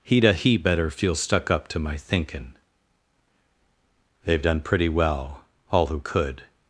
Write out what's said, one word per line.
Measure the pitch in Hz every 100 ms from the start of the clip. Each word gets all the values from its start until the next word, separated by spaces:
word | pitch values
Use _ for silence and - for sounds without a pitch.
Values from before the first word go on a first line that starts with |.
He'd | - 123
a | 110
heap | 90 131 113
better | 82 85 80
feel | - 95 80
stuck | - 95 -
up | 82 -
to | 85
my | 76 73
thinkin'." | - 95 80 76 60 - _ _ _ _ _ _ _ _ _ _ _ _ _ _ _ _
"They've | - 82
done | 82 80
pretty | - 95 85
well, | 80 80 71 67 69 _ _ _
all | 90 76
who | 78
could. | - 95 71 65 - _